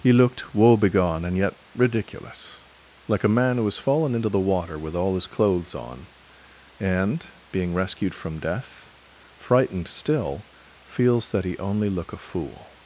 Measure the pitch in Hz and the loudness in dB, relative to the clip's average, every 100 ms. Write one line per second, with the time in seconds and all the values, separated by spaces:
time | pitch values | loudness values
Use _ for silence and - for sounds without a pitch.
0 | 127 120 123 - - 104 117 113 104 95 | 6 6 4 0 -6 4 6 8 6 4
1 | 90 80 87 92 98 - - 120 123 113 | 2 0 -2 0 0 -4 -14 0 2 2
2 | - - - - - - - - - - | -4 -12 -14 -14 -14 -16 -20 -20 -20 -16
3 | - 104 104 113 127 123 107 - - 147 | -4 0 2 2 2 2 0 0 0 2
4 | 151 117 110 98 95 92 82 78 78 85 | 0 0 0 2 2 0 -2 -6 -4 -2
5 | 95 92 - - 107 90 85 - 58 64 | 0 0 -4 0 2 2 -2 -10 -10 -12
6 | - - - - - - - - 98 92 | -16 -20 -20 -20 -20 -20 -20 -6 -2 0
7 | 98 160 - - - 95 90 87 92 - | 0 -2 -8 -20 -6 -4 -2 -2 -2 -2
8 | 95 - 82 80 78 98 - - - - | -4 -4 -8 -6 -4 -6 -8 -18 -20 -20
9 | - - - - - 123 131 92 85 - | -20 -20 -20 -20 2 2 2 -4 -6 -6
10 | - 151 82 69 - - - - - - | -2 -2 -2 -6 -10 -20 -20 -20 -10 0
11 | 123 120 - 101 92 - 98 104 104 92 | 2 2 0 -2 -2 -4 -2 0 0 -2
12 | 82 - - 90 69 52 - - | -6 -12 -6 -6 -6 -10 -20 -20